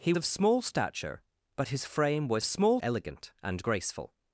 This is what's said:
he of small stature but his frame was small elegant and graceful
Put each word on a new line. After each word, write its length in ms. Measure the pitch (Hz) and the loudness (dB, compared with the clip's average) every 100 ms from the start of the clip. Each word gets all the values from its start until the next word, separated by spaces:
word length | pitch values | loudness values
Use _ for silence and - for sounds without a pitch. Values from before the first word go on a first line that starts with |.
he 100 | 170 175 | 2 2
of 80 | |
small 380 | - - 202 247 | 0 2 2 2
stature 600 | - - 101 - 78 - _ _ _ | 0 -2 -2 -4 -8 -10 _ _ _
but 140 | - 139 | -4 -4
his 160 | 135 | -4
frame 420 | - - 147 151 143 | -4 0 2 2 0
was 180 | 110 | 0
small 380 | - - 208 247 | 0 2 4 4
elegant 520 | 123 117 - 71 - _ | 0 -2 -4 -12 -18 _
and 200 | 98 90 | -4 -2
graceful 540 | - 104 - - - _ _ | 0 -2 -2 -8 -12 _ _